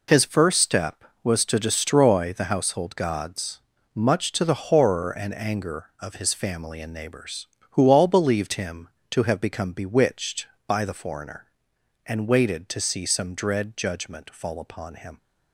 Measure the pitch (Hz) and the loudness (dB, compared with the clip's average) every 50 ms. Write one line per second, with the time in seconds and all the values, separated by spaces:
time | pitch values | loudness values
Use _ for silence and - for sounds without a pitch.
0 | _ - 156 135 - - - 160 156 180 - - - - - 98 82 76 - _ | _ 6 4 4 4 4 4 4 4 4 4 2 0 2 2 0 0 -2 -8 _
1 | _ _ _ _ _ 117 113 110 - - - 113 107 110 - - - - - 143 | _ _ _ _ _ 0 2 2 2 0 0 0 0 0 -2 -2 -2 2 4 6
2 | 143 123 101 90 87 87 92 - 98 87 104 92 - - - - 87 85 - - | 6 6 6 4 0 -4 -4 -6 -4 -2 -2 -2 -2 -6 -6 -6 -10 -10 -6 -6
3 | 92 85 80 76 76 87 95 - - - - _ _ _ _ _ _ _ _ 110 | -6 -4 -4 -6 -8 -8 -10 -10 -10 -10 -12 _ _ _ _ _ _ _ _ 0
4 | 107 123 151 - - - - - - 160 143 - - - 160 156 135 104 92 82 | 2 2 2 2 0 -4 -2 -2 0 0 0 -2 0 4 4 6 6 6 4 0
5 | 87 90 - - 101 101 95 - 107 110 107 101 92 87 78 76 - _ _ _ | -2 -6 -8 -8 -8 -8 -8 -6 -6 -4 -4 -4 -6 -6 -10 -10 -12 _ _ _
6 | - 98 - - 98 - - - - 101 87 82 82 80 80 80 80 80 82 80 | -14 -14 -12 -6 -4 -4 -4 -4 -4 -6 -6 -6 -10 -10 -10 -12 -12 -12 -12 -12
7 | 78 80 78 - - - - - - _ _ _ _ _ _ - 135 131 135 147 | -12 -14 -14 -16 -16 -14 -14 -14 -14 _ _ _ _ _ _ 4 6 8 8 6
8 | 175 180 190 185 165 139 117 104 95 - - - 98 85 82 82 85 _ _ _ | 6 4 4 2 4 4 2 0 0 -4 -6 -8 -6 -8 -10 -14 -16 _ _ _
9 | _ _ - 131 113 120 110 90 - 101 - - 101 92 87 - 98 92 107 131 | _ _ -2 0 2 2 0 0 0 -4 -2 -4 -6 -6 -4 -8 -8 0 2 4
10 | 123 78 - - - - - - - _ _ _ _ - 101 104 107 95 90 - | 4 4 0 -6 -10 -8 -8 -10 -12 _ _ _ _ -2 -2 -2 -2 -4 -8 -10
11 | - 90 76 73 73 65 - - _ _ _ _ _ _ _ _ _ _ _ _ | -10 -10 -8 -8 -10 -12 -14 -16 _ _ _ _ _ _ _ _ _ _ _ _
12 | _ - 120 110 107 107 123 127 127 104 87 78 92 _ - 104 - - - 95 | _ -6 -4 -4 2 4 4 4 4 2 0 -6 -8 _ -8 -6 -6 -6 -6 -6
13 | 90 - - - 98 90 90 - - 104 101 101 104 107 110 - - 95 87 87 | -4 -4 -2 -2 -4 -6 -6 -4 -2 -2 -2 -2 -4 -6 -8 -6 -4 -4 -4 -6
14 | - - - 78 76 - _ - - 85 80 85 76 _ - - 82 82 82 - | -10 -12 -14 -16 -18 -20 _ -12 -10 -10 -10 -10 -14 _ -14 -14 -14 -14 -16 -16
15 | - 85 78 _ _ _ _ _ _ _ | -18 -18 -18 _ _ _ _ _ _ _